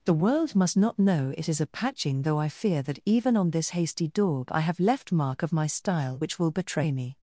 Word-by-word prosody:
The 180 - +4
world 270 - +2
must 185 -3 +3
not 215 +4 +3
know 180 -10 +3
it 160 - -6
is 160 -1 0
a 155 - 0
Patching 150 - -3
though 155 0 +1
I 150 0 0
fear 170 0 -1
that 145 +1 -6
even 235 +3 +3
on 180 -5 +2
this 165 -1 -1
hasty 170 -1 -2
daub 155 -7 0
I 160 - 0
have 175 +1 -2
left 240 +3 +1
mark 140 -5 0
of 170 - -2
my 155 -2 +1
style 150 -5 -2
which 155 - -4
will 165 -2 +2
betray 155 -3 -2
me." 130 0 -6
165 Hz, 235 wpm, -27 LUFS, 150-195 Hz, -, The